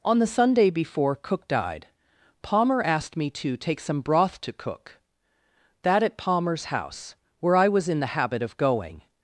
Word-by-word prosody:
On 225 Hz, +2 st, +3 dB
the 230 Hz, -, +5 dB
Sunday 230 Hz, -2 st, +4 dB
before 150 Hz, -4 st, -1 dB
Cook 185 Hz, +7 st, -6 dB
died, -, -, -3 dB, 0.6 s
Palmer 240 Hz, +4 st, +2 dB
asked 160 Hz, -3 st, -1 dB
me 150 Hz, -2 st, -2 dB
to 130 Hz, -5 st, -5 dB
take 160 Hz, -4 st, -4 dB
some 150 Hz, -3 st, -3 dB
broth 160 Hz, +7 st, +2 dB
to -, -, -8 dB
Cook. -, -, -12 dB, 0.8 s
That 190 Hz, +4 st, +3 dB
at 220 Hz, -, 0 dB
Palmer's 175 Hz, -3 st, -1 dB
house, -, -, -7 dB, 0.3 s
where 175 Hz, +2 st, +4 dB
I 190 Hz, +2 st, +7 dB
was 195 Hz, -3 st, +1 dB
in 155 Hz, -3 st, 0 dB
the 135 Hz, -, -1 dB
habit 125 Hz, -1 st, -2 dB
of 115 Hz, -, -6 dB
going. 110 Hz, -, -1 dB
170 Hz, 175 wpm, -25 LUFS, 145-200 Hz, 0.8 s, I